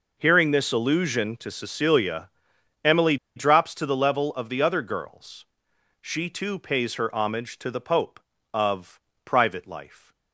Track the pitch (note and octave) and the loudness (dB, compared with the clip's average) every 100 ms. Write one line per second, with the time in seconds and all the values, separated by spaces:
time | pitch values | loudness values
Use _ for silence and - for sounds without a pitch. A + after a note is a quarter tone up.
0 | _ _ D3+ F3 D#3 C#3+ - A#2+ A#2+ D#3+ | _ _ 2 4 4 0 0 -2 0 0
1 | F3 A#2+ G#2+ A#2 G#2+ - G2+ - D3+ D3 | 0 -2 -4 -6 -10 -10 -10 -4 2 2
2 | F#2 D#2+ E2+ _ _ _ _ _ D3+ E3 | 2 -6 -10 _ _ _ _ _ 4 4
3 | E3 C#3 _ - D3 D#3 E3 - D3 C3+ | 4 0 _ -2 4 4 4 -8 -4 2
4 | C#3 C#3 D3 C3+ A2+ B2+ D#3 E3+ G#2+ G2 | 2 0 -4 -6 -6 0 0 0 -4 -6
5 | D2 - - - - _ _ _ _ _ | -6 -16 -20 -20 -20 _ _ _ _ _
6 | - D#3 F3 - G3 F#3+ - C#3 A#2 - | -8 -6 -6 -6 -6 -6 -2 -2 -2 -2
7 | A2+ A2+ G#2+ A2 A#2+ - C3 A#2+ - E3 | -4 0 -2 -2 -8 -10 -8 -8 0 0
8 | G2+ - _ _ _ A2 G#2 G2 F2+ - | 0 -10 _ _ _ 0 0 0 -8 -20
9 | _ _ - B2+ A2+ F2+ - D#2+ C#2+ - | _ _ 0 2 2 0 -12 -16 -16 -20
10 | _ _ _ | _ _ _